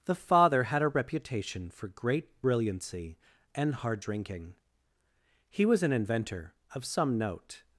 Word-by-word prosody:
The 185 - 0
father 175 -7 +6
had 145 +5 0
a 150 - +4
reputation 125 - -4
for 95 +4 -12
great 125 - -4
brilliancy 95 -9 -2 0.4
and 145 0 0
hard 115 -4 -4
drinking. 100 -4 -8 0.9
He 205 - +2
was 225 -4 +5
an 150 -5 +3
inventor 105 -7 -3 0.2
of 135 -2 -9
some 135 -4 0
note. 110 -2 -6
120 Hz, 140 wpm, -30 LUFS, 100-145 Hz, 0.9 s, father